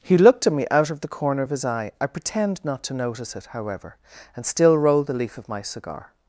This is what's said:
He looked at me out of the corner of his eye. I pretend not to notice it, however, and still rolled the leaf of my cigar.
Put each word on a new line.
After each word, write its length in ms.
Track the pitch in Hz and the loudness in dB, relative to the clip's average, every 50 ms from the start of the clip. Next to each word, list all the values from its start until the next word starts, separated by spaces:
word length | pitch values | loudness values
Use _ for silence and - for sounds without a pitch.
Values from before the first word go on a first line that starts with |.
He 160 | _ - 185 | _ 4 4
looked 300 | 170 185 240 262 - - | 8 8 8 6 6 0
at 60 | 220 156 | 0 0
me 120 | 143 123 - | 0 -2 2
out 180 | - 151 151 147 | 2 2 2 2
of 120 | 160 143 | -4 -10
the 60 | - | -10
corner 360 | 151 - - 151 143 139 139 | -12 -8 -4 -2 -2 -2 -2
of 80 | 135 127 | -2 -4
his 140 | 147 131 135 | -4 -4 -4
eye. 280 | 127 117 113 107 104 _ _ | -4 -4 -4 -6 -8 _ _
I 60 | 139 | -6
pretend 580 | 139 - - _ - - 214 208 202 190 - - | -6 -6 -10 _ -6 -4 -2 -2 -2 -4 -6 -6
not 180 | 151 135 127 - | -8 -8 -8 -8
to 100 | - 135 | -8 -6
notice 420 | 131 123 120 113 120 120 - - | -4 -4 -6 -6 -8 -12 -12 -12
it, 100 | 101 - | -14 -14
however, 500 | - - 117 107 107 98 90 - 90 - _ _ _ - - - _ _ | -10 -10 -8 -6 -6 -8 -8 -10 -16 -20 _ _ _ -20 -20 -20 _ _
and 100 | 123 120 | -10 -10
still 320 | - - - 170 165 160 151 | -6 0 4 6 6 6 6
rolled 300 | 147 147 147 147 143 143 | 4 4 4 2 2 0
the 60 | 135 | -2
leaf 220 | 123 123 113 - | -4 -4 -4 -6
of 120 | - 107 - | -14 -12 -10
my 140 | 107 101 | -10 -10
cigar. 500 | 101 - - 113 - 87 73 - - _ _ _ _ | -8 -10 -14 -12 -12 -12 -14 -14 -16 _ _ _ _